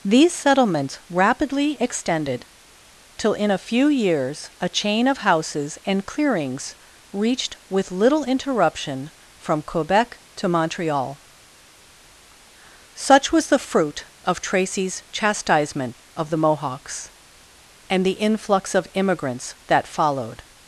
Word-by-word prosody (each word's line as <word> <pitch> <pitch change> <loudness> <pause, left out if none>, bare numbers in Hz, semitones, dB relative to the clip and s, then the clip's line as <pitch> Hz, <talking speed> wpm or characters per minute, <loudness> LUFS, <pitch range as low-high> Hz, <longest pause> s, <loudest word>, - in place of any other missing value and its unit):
These 260 - +6
settlements 230 - +2
rapidly 275 - +2
extended, 160 - -2 0.7
till 215 - +2
in 210 0 0
a 190 - +1
few 245 +9 +2
years 165 - 0
a 180 - -1
chain 210 +6 +1
of 275 0 +1
houses 160 -6 0
and 195 -1 -1
clearings 165 - -2 0.4
reached 225 +6 -1
with 195 0 -1
little 250 +12 +3
interruption 175 - -1 0.3
from 160 -3 -2
Quebec 190 +9 0 0.2
to 195 - -1
Montreal. 160 -5 -1 1.7
Such 275 +2 +6
was 320 -2 +3
the 290 - +5
fruit 150 -10 -1 0.2
of 180 -2 0
Tracy's 190 -1 -1
chastisement 150 - 0 0.2
of 165 -1 -5
the 170 - 0
Mohawks, 155 -4 -2 0.8
and 185 0 +2
the 190 +2 0
influx 215 -3 +1
of 185 - +2
immigrants 165 -10 -2
that - - +3
followed. 130 -7 -2
190 Hz, 115 wpm, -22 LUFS, 155-235 Hz, 1.7 s, These